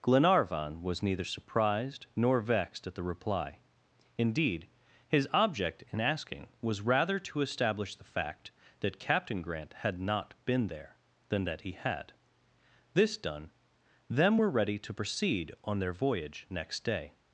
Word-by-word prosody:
Glenarvan 100 Hz, -, +5 dB
was 90 Hz, +1 st, -3 dB
neither 95 Hz, -2 st, 0 dB
surprised 110 Hz, -, 0 dB
nor 125 Hz, +3 st, +5 dB
vexed 110 Hz, -4 st, 0 dB
at 90 Hz, -, -10 dB
the 90 Hz, -, -6 dB
reply; 90 Hz, -1 st, -3 dB, 0.6 s
indeed, 115 Hz, -, +1 dB, 0.4 s
his 140 Hz, -2 st, +4 dB
object 215 Hz, -7 st, +3 dB
in 110 Hz, -, -2 dB
asking 150 Hz, +7 st, -1 dB
was 110 Hz, -3 st, -1 dB
rather 130 Hz, -, +4 dB
to 150 Hz, -6 st, -4 dB
establish 105 Hz, -7 st, 0 dB
the -, -, -22 dB
fact -, -, -5 dB, 0.3 s
that -, -, -2 dB
Captain 90 Hz, -, +1 dB
Grant 80 Hz, -3 st, -7 dB
had 90 Hz, -, -2 dB
not 100 Hz, +1 st, -2 dB
been 125 Hz, -3 st, +2 dB
there -, -, -12 dB, 0.3 s
than 100 Hz, -2 st, +1 dB
that 80 Hz, -3 st, -4 dB
he -, -, -7 dB
had. -, -, -4 dB, 0.8 s
This 215 Hz, +5 st, +5 dB
done, 75 Hz, -, -7 dB, 0.6 s
them 175 Hz, -, +6 dB
were 220 Hz, -3 st, +5 dB
ready 105 Hz, -, +2 dB
to 110 Hz, -, -9 dB
proceed 105 Hz, -, -1 dB
on 105 Hz, -2 st, -2 dB
their 90 Hz, -1 st, -1 dB
voyage 85 Hz, -, -2 dB
next -, -, -5 dB
day. -, -, -2 dB
110 Hz, 150 wpm, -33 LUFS, 95-135 Hz, 0.8 s, them